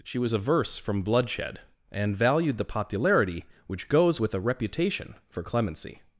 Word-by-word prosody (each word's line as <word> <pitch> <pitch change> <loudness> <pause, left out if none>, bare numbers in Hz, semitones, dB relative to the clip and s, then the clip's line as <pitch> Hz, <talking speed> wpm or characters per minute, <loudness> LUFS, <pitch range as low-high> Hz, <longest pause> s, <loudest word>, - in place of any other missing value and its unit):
She - - -8
was 120 -2 0
averse 140 +10 +1
from 100 -3 -3
bloodshed, 120 +1 0 0.3
and 105 0 -2
valued 140 +7 +3
the - - -2
popularity 85 -1 +1 0.2
which 95 0 -8
goes 165 -2 +5
with 110 -1 -1
a 95 - -1
reputation 130 - -2
for - - -8
clemency. - - -4
120 Hz, 155 wpm, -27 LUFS, 100-145 Hz, 0.3 s, goes